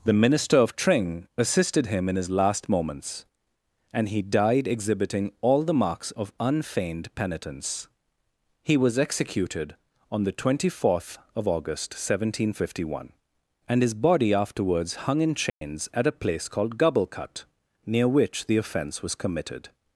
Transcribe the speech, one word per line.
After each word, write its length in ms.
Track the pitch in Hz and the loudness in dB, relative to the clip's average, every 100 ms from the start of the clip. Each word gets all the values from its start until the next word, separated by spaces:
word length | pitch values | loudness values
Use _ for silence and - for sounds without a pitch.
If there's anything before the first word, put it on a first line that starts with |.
The 100 | 113 | 4
minister 440 | 104 117 151 - 147 | 6 6 4 4 6
of 180 | 117 | 6
Tring 520 | - - 156 87 85 - - | 2 2 2 0 -6 -8 -2
assisted 480 | 117 - 180 160 | 0 2 2 0
him 240 | 113 98 92 | 0 -2 0
in 60 | |
his 120 | 95 90 | -2 0
last 400 | 95 95 104 - | 2 2 0 0
moments, 600 | 92 80 71 - - - _ _ _ _ _ _ | 0 0 -8 -12 -14 -16 _ _ _ _ _ _
and 160 | 120 107 | -4 -2
he 140 | 107 | -2
died 440 | 98 104 104 131 110 | 0 2 4 2 0
exhibiting 640 | 113 101 98 98 101 98 _ | -2 -2 0 0 -2 -4 _
all 200 | 117 139 | 2 2
the 140 | 160 | 2
marks 340 | 151 95 82 - | 2 2 -2 -10
of 220 | - 101 _ | -8 -8 _
unfeigned 760 | 120 156 - - 87 82 - | -2 -2 -2 -4 -4 -6 -10
penitence. 760 | - 98 82 - 69 - - - _ _ _ _ _ _ _ | -6 -4 -4 -8 -10 -8 -10 -12 _ _ _ _ _ _ _
He 140 | - 147 | 0 4
was 200 | 127 117 | 4 2
executed 760 | 147 - - 104 90 85 76 - _ _ _ | -2 -2 -2 -2 -2 -4 -6 -10 _ _ _
on 120 | 110 | -2
the 80 | 98 | -2
twenty 440 | - 131 143 185 | 0 0 0 -2
fourth 440 | - 110 87 - - _ | 2 2 2 -2 -18 _
of 120 | 113 104 | -4 -2
August 460 | 82 78 76 - | -2 -2 -8 -8
seventeen 580 | - - 98 110 - 110 | -8 -4 -2 -2 -2 -4
fifty 340 | 101 87 - 82 | -2 -4 -4 -6
one, 280 | 71 64 _ _ _ _ _ - | -6 -10 _ _ _ _ _ -2
and 140 | 123 | 2
his 100 | 123 | 2
body 400 | 107 151 170 110 | 2 2 4 4
afterwards 720 | 101 104 - 95 85 85 - | 2 0 -2 0 0 -2 -4
hung 160 | - 147 | -2 0
in 140 | 160 | 0
chains 520 | 147 - _ 73 78 - | 0 -4 _ -10 -8 -6
at 140 | 117 139 | -2 -2
a 120 | - | 0
place 300 | 101 80 - | -4 -4 -4
called 300 | - 110 113 | -2 -2 2
Gubblecut, 680 | 160 127 92 - 69 - - _ _ _ | 2 2 -2 -6 -12 -14 -20 _ _ _
near 220 | - 113 123 | -2 2 4
which 400 | 139 107 - - | 4 2 -2 0
the 100 | 110 | 0
offence 460 | 110 87 76 - | 0 -6 -6 -6
was 100 | 87 | -8
committed. 560 | - 101 82 - 62 - _ _ | -4 -4 -4 -6 -12 -14 _ _